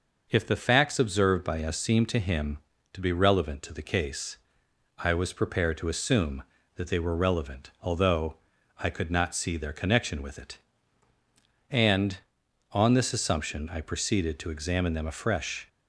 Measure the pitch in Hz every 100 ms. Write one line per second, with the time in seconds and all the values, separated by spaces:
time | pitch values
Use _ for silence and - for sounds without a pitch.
0 | _ _ _ 113 - 104 - 127 147 -
1 | 113 95 95 92 85 80 80 - - 113
2 | 117 123 92 80 73 73 _ _ _ 95
3 | 92 87 98 98 76 73 - 80 - 98
4 | 71 - - - _ _ _ _ _ -
5 | 87 85 92 - - - 85 80 82 80
6 | - 123 78 69 - _ _ - 87 90
7 | 85 85 92 87 71 67 - _ 90 85
8 | 95 82 80 - _ _ _ - 92 -
9 | 82 87 87 - - 85 73 - 92 117
10 | - 73 69 - - - _ _ _ _
11 | _ _ _ _ _ _ _ 131 110 95
12 | 101 95 _ _ _ _ _ 101 113 127
13 | 123 120 - 80 - 76 78 80 - -
14 | - 104 82 78 85 73 82 90 90 80
15 | 78 - 117 92 - - - _